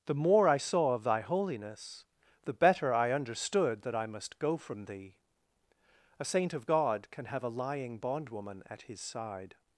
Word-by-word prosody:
The 150 - -1
more 190 +8 +6
I 145 - +7
saw 145 -1 +2
of 120 -3 -3
thy 110 0 +2
holiness 125 - -5 0.4
the - - -4
better 175 -6 +5
I 120 +1 +3
understood 130 - 0
that 120 -2 -5
I 110 0 -2
must 105 -3 -11
go 155 +2 0
from 105 -9 -11
thee. 95 -1 -13 1.0
A - - -6
Saint 180 -2 0
of 145 -7 -7
God 150 -10 +2
can - - -11
have 135 -2 -6
a 120 - -2
lying 125 0 -6
bondwoman 115 -7 -7
at - - -13
his - - -14
side.' 100 -5 -9
125 Hz, 180 wpm, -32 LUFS, 110-155 Hz, 1.0 s, I